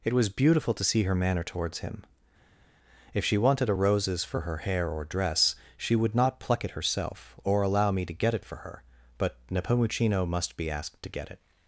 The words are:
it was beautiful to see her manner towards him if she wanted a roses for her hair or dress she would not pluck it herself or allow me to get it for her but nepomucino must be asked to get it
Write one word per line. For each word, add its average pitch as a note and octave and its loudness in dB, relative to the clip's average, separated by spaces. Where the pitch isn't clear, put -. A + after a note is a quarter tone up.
it A#2+ 0
was A#2+ 4
beautiful C#3+ 2
to - -2
see G#2+ 2
her F#2 2
manner F#2 2
towards E2+ -6
him - -8
if G2+ -2
she G#2 2
wanted B2 2
a G2+ 2
roses G2 2
for E2+ -6
her D#2+ -4
hair F2+ -2
or D#2 -4
dress E2+ 0
she - 0
would A2 2
not B2 2
pluck - -2
it G#2+ -6
herself - -6
or G2+ 2
allow G2+ 2
me F#2+ 0
to E2+ -10
get A2+ 0
it - -4
for - -10
her - -14
but F#2+ 0
nepomucino G#2+ 2
must F2 -2
be D#2+ -4
asked D2 -8
to - -10
get C#2+ -8
it - -18